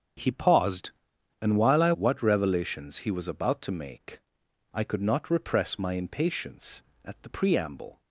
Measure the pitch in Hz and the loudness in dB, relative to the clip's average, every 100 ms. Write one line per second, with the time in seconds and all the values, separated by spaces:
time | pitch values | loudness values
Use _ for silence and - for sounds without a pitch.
0 | _ - 135 - - 151 92 90 - _ | _ -4 -4 2 4 6 4 -4 -8 _
1 | _ _ _ _ 107 104 113 151 170 170 | _ _ _ _ 0 4 6 6 4 2
2 | 107 131 110 104 98 90 82 - 71 - | 0 2 2 4 2 0 -2 -8 -10 -6
3 | 107 90 85 78 95 143 - 90 71 60 | -4 -4 -4 -4 -2 -2 -4 -6 -8 -14
4 | - - _ _ _ _ _ - 107 101 | -18 -20 _ _ _ _ _ -6 -2 0
5 | 101 135 - 165 - 107 90 - 92 92 | 0 0 0 -2 2 0 0 -4 -4 -4
6 | 90 - 170 - - - - - _ _ | -6 -2 -2 -2 -10 -12 -10 -10 _ _
7 | - - - - 196 143 78 67 52 - | -16 -14 -14 -2 2 2 -2 -8 -14 -16
8 | _ | _